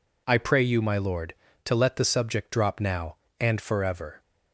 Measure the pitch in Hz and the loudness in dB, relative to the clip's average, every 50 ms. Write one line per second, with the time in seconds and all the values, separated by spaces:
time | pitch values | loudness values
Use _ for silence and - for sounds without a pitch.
0 | _ _ _ _ _ - 123 117 - - 147 135 123 123 120 117 113 107 104 101 | _ _ _ _ _ 2 2 2 4 2 2 2 4 2 2 2 2 2 0 0
1 | 98 98 90 85 82 82 - _ _ _ _ _ _ - 127 117 123 131 - - | -2 -2 -4 -4 -6 -8 -12 _ _ _ _ _ _ 0 2 4 4 2 2 0
2 | 127 - - 131 120 113 - 107 - _ - 117 107 101 - - 107 98 92 87 | -2 0 0 -2 -2 -2 -4 -6 -6 _ 0 0 0 0 0 -2 -2 -2 -2 -2
3 | 85 82 - _ _ _ _ _ 120 117 110 104 - - 110 101 95 95 90 87 | -6 -8 -12 _ _ _ _ _ 0 0 0 0 -2 -2 -2 0 0 -2 -4 -6
4 | 80 76 - - _ _ _ _ _ _ | -10 -14 -14 -18 _ _ _ _ _ _